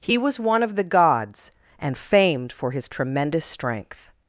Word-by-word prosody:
He 240 - +2
was 270 +1 -1
one 225 0 +2
of 215 -3 -3
the 205 - +1
gods, 165 - +2 0.3
and 140 -3 -5
famed 170 - +3
for 125 -1 -5
his 135 -2 -4
tremendous 140 +4 -2
strength. 115 -8 -6
155 Hz, 170 wpm, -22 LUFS, 125-205 Hz, 0.3 s, famed